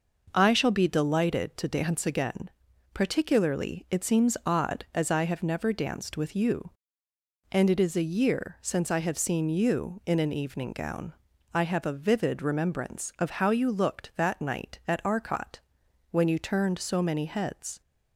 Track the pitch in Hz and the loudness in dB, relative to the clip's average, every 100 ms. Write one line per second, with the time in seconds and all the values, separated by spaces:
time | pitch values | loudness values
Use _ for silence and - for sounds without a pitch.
0 | _ _ - - 202 233 254 196 175 160 | _ _ -4 4 4 6 2 4 2 2
1 | 147 156 170 135 85 - 151 147 160 165 | 2 2 2 0 -4 -6 -4 -2 -2 -2
2 | - 147 131 - 180 _ _ _ _ - | -2 -2 -4 -6 -12 _ _ _ _ -4
3 | 196 - 302 262 165 139 - 180 - 180 | 0 0 2 4 4 0 -4 -8 -4 -4
4 | - 226 240 - - 170 - - - - | 2 4 4 0 0 0 0 -4 -4 -4
5 | 160 160 165 170 165 165 226 208 139 - | 0 0 0 -2 -2 0 -2 -2 -4 -4
6 | - - 156 196 233 - - _ _ _ | -8 -6 -4 0 0 0 -4 _ _ _
7 | _ _ _ _ _ 190 190 180 180 175 | _ _ _ _ _ 4 4 4 2 2
8 | 160 185 254 151 - - - 185 170 165 | -2 2 2 0 -4 -10 -4 -2 0 0
9 | 165 156 - 165 156 165 240 160 - 180 | 0 -2 0 0 2 2 2 2 -2 -8
10 | - 170 151 147 143 - 127 - 76 - | 0 2 2 -2 -6 -6 -8 -6 -6 -6
11 | 170 - _ _ _ 170 170 175 156 139 | -10 -14 _ _ _ -2 0 -2 -4 -4
12 | 165 233 147 131 139 147 175 139 - - | 0 2 2 0 -2 0 0 -2 -8 -10
13 | - - 170 - 196 233 254 202 185 - | -12 -4 -4 0 0 2 0 2 0 -2
14 | - - 170 - 147 87 - - - 170 | -12 -2 -2 -2 -4 -4 -8 -10 -4 -2
15 | 196 220 - - - - _ _ _ _ | 0 -2 -2 -6 -6 -16 _ _ _ _
16 | _ 170 165 160 - 196 196 180 - 180 | _ 2 4 2 0 0 0 -2 -2 0
17 | 175 151 160 208 185 - - - _ _ | 2 0 -2 -4 -4 -6 -14 -14 _ _
18 | _ | _